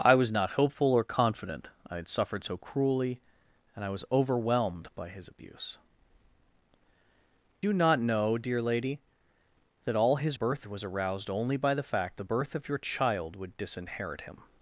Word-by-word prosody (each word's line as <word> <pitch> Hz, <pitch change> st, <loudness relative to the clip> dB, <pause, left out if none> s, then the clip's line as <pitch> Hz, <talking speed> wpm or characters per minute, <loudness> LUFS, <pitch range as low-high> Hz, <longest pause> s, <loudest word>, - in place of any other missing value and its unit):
I 125 Hz, +1 st, +11 dB
was 130 Hz, -3 st, +4 dB
not 100 Hz, -4 st, +1 dB
hopeful 140 Hz, -1 st, +3 dB
or 120 Hz, -2 st, +6 dB
confident; 115 Hz, -1 st, -1 dB, 0.2 s
I 85 Hz, -, -8 dB
had 85 Hz, -, -9 dB
suffered -, -, +1 dB
so -, -, -4 dB
cruelly 130 Hz, -2 st, 0 dB, 0.6 s
and 100 Hz, -, -7 dB
I -, -, -3 dB
was 95 Hz, -1 st, -4 dB
overwhelmed 120 Hz, -9 st, +2 dB
by 85 Hz, -, -9 dB
his 95 Hz, -1 st, -12 dB
abuse." -, -, -10 dB, 1.9 s
"You 205 Hz, +1 st, +2 dB
not 160 Hz, -6 st, +5 dB
know, 110 Hz, -1 st, +2 dB
dear 120 Hz, 0 st, -1 dB
lady, 120 Hz, +4 st, -1 dB, 0.9 s
that 120 Hz, -, -1 dB
all 120 Hz, +6 st, +5 dB
his 150 Hz, -1 st, -1 dB
birth 130 Hz, +1 st, -2 dB
was 100 Hz, 0 st, -7 dB
aroused 95 Hz, 0 st, -3 dB
only 115 Hz, +8 st, 0 dB
by 140 Hz, +1 st, +2 dB
the 145 Hz, -, -2 dB
fact 90 Hz, -7 st, -3 dB
the 100 Hz, -, -8 dB
birth 115 Hz, -, -2 dB
of 150 Hz, -, -6 dB
your 145 Hz, 0 st, -1 dB
child 110 Hz, -11 st, -1 dB
would 95 Hz, -2 st, -11 dB
disinherit 90 Hz, -2 st, -4 dB
him?" -, -, -14 dB
120 Hz, 170 wpm, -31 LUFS, 100-135 Hz, 1.9 s, I